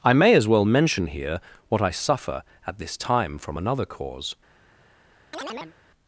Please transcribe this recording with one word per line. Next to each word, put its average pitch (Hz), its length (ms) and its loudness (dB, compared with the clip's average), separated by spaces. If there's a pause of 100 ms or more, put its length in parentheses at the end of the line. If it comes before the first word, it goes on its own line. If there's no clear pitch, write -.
I 123 100 4
may 180 200 6
as 123 140 4
well 107 180 6
mention 117 420 2
here 71 320 -6 (300)
what 107 120 0
I 92 100 0
suffer - 520 -4 (220)
at 98 140 -10
this - 180 -12
time 101 400 -2
from 76 220 -10
another 110 280 -4
cause. - 500 -12 (1700)